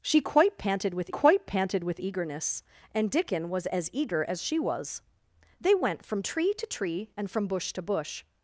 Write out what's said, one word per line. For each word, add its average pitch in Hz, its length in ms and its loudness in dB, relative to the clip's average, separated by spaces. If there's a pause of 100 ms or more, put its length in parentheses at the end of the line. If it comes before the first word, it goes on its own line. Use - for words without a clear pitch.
She - 180 4
quite 320 380 4
panted 196 380 -2
with 175 160 -4
quite 359 400 4
panted 190 400 0
with 175 160 -4
eagerness, 175 640 -4 (280)
and 214 200 0
Dickon 180 360 0
was 180 200 -2
as 170 240 -2
eager 185 320 0
as - 180 -4
she 311 160 -2
was. 151 440 -4 (580)
They 392 140 4
went 233 300 0
from 202 180 -2
tree 330 320 0
to - 120 -6
tree 185 500 -4
and 202 140 -4
from 208 160 0
bush 185 280 -2
to 185 80 -4
bush. 165 420 -4 (200)